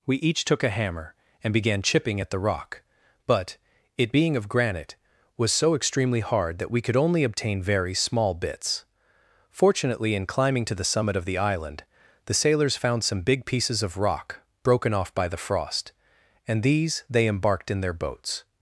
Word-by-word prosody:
We 130 -2 +1
each 160 +3 +1
took 150 -2 +1
a 130 - +4
hammer 95 -8 -4 0.3
and 110 - -1
began 110 -3 +2
chipping 115 -2 +2
at 95 - -6
the 95 - -3
rock, 105 +1 -3 0.4
but, - - 0 0.4
it 120 -2 +1
being 155 +1 +4
of 105 -4 -4
granite, 110 - -1 0.4
was 115 -3 +2
so 160 +1 +4
extremely 130 -4 +1
hard 85 -5 -1
that - - -6
we 120 0 +1
could 120 +1 -2
only 160 +2 +4
obtain 105 -4 -2
very 95 -1 0
small 110 0 +1
bits. 85 - -4 0.6
Fortunately 125 - +2
in 95 -2 -2
climbing 130 0 +1
to 110 - -3
the 95 - -6
summit 105 0 +1
of 95 -3 -2
the 95 -1 -3
island 85 -8 -3 0.4
the - - -4
sailors 150 -5 +4
found 120 -3 -1
some 100 -5 0
big 130 +6 +1
pieces 120 -3 0
of 95 -3 -5
rock 105 +1 -3 0.2
broken 125 -2 +3
off 95 -3 -2
by - - -1
the - - -7
frost, - - -3 0.5
and 110 -1 -1
these 155 +3 +2
they 115 -2 +4
embarked 100 -2 0
in 100 - -2
their 90 -2 -3
boats. 85 - -6
110 Hz, 185 wpm, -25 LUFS, 100-130 Hz, 0.6 s, a